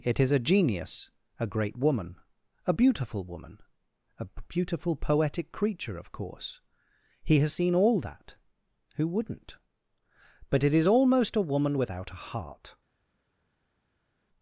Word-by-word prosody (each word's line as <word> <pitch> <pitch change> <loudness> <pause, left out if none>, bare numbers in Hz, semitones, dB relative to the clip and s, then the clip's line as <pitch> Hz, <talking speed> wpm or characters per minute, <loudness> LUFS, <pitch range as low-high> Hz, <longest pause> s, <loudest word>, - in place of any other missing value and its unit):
It 120 +1 -1
is 135 0 +4
a 140 - +4
genius, 130 - +1 0.3
a 115 - -1
great 110 +1 -4
woman, 115 - -1 0.5
a 180 - +2
beautiful 135 - +1
woman, 85 -2 -15 0.6
a - - -8 0.2
beautiful 170 -1 -2
poetic 150 +3 -1
creature, 190 - -3
of 85 - -15
course; - - -9 0.6
he 155 -2 +4
has 150 +1 +3
seen 175 +3 +2
all 205 +4 +4
that - - -14 0.6
who 155 - 0
wouldn't? 215 +7 -6 0.9
but 140 0 +2
it 145 +1 +4
is 160 +2 +5
almost 250 +1 +5
a 215 - +4
woman 145 -4 0
without 95 -8 -4
a - - -14
heart. - - -11
150 Hz, 135 wpm, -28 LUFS, 120-180 Hz, 0.9 s, is